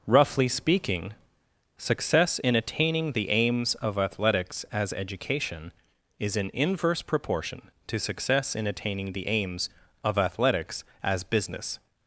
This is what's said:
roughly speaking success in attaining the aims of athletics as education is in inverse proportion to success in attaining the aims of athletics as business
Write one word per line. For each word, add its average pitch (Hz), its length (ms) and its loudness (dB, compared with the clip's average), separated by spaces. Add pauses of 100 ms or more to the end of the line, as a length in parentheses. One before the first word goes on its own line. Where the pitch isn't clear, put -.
roughly 131 400 6
speaking 107 640 0 (640)
success - 640 2
in 123 180 2
attaining 160 560 0
the 107 180 -2
aims 117 460 2
of 104 220 -2
athletics 98 760 0
as 104 220 -2
education 95 800 -6 (440)
is 104 200 -2
in 98 160 -2
inverse 170 480 0
proportion - 640 -4 (240)
to 110 120 -2
success - 560 -2
in 110 100 -2
attaining 98 460 -4
the 92 160 -6
aims 98 440 -2 (340)
of 104 160 2
athletics 95 640 0 (180)
as 92 220 0
business - 560 -2 (260)